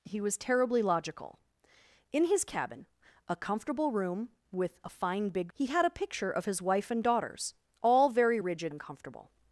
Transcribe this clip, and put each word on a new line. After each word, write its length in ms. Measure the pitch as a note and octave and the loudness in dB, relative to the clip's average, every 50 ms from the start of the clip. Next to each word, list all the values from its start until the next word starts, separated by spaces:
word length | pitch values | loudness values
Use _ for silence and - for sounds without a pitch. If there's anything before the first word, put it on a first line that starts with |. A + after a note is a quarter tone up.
| _ | _
He 180 | - G3 G#3+ | -8 -6 -2
was 160 | G3+ G#3 G3 | -2 -2 -2
terribly 440 | - - - B3+ B3+ B3+ A#3 B3 A#3+ | -4 0 0 2 2 4 4 4 2
logical. 580 | G#3+ F#3+ E3+ E3 D#3 - - - - - - _ _ _ _ _ _ _ _ _ _ _ _ _ _ _ | 4 4 2 2 0 -4 -12 -12 -14 -16 -16 _ _ _ _ _ _ _ _ _ _ _ _ _ _ _
In 140 | - D4 E4+ | 2 2 4
his 180 | E4+ G4+ F#4 - | 4 4 2 0
cabin 440 | - - E3+ C3 - A#2 - - _ _ _ _ - _ _ _ | -2 -4 -4 -4 -4 -8 -16 -18 _ _ _ _ -20 _ _ _
a 80 | - F3 | -6 -6
comfortable 560 | _ - - G3+ A3 - - C#4 C4+ D#4 D4 | _ -2 -4 -4 -2 -2 -4 -2 0 0 0
room 380 | A3+ G3+ F#3+ F3+ F3 G3+ A#3 A#3+ _ _ _ _ | 0 0 0 0 -2 -4 -6 -8 _ _ _ _
with 280 | - F#3 F#3 F3 _ _ - | -2 -2 -2 -2 _ _ -16
a 60 | - | -16
fine 400 | - - G3 F3+ F#3 G3+ G#3 G3+ | -6 -4 -2 -2 0 0 -2 -2
big 240 | E3+ F#3 F3 F3 | -2 -2 -4 -4
he 140 | - - C#4 | -4 -4 -4
had 180 | B3 C#4+ F4 E4+ | 0 2 2 2
a 60 | E4+ | 2
picture 400 | E4+ - G4 - - - G3+ F#3+ | 0 -2 -6 -6 -4 -6 -4 -2
of 140 | - E3+ - | -2 -2 -2
his 180 | G#3+ F#3+ - | -2 -4 -2
wife 260 | F3+ F#3 F#3+ G3+ G3+ - | 0 0 0 0 0 -2
and 120 | A#3+ A3+ | -4 0
daughters, 520 | G#3+ A#3+ A#3+ A3+ D#3+ A#2+ - - - - - _ _ _ _ _ | 2 2 2 2 -2 -4 -8 -10 -10 -12 -12 _ _ _ _ _
all 280 | - A#3 B3 C4 C#4 C#4 | 2 4 6 6 6 6
very 280 | A3+ B3 A#3+ A#3 A#3 | 6 4 4 4 4
rigid 380 | A3 F3+ F3+ F3 D#3+ E3+ | 2 0 -2 -2 -2 -4
uncomfortable. 640 | D#3+ D3 D3 - - C#3+ - - C#3+ - A2+ G2+ _ _ _ _ _ | -6 -6 -8 -12 -12 -14 -14 -14 -16 -16 -16 -20 _ _ _ _ _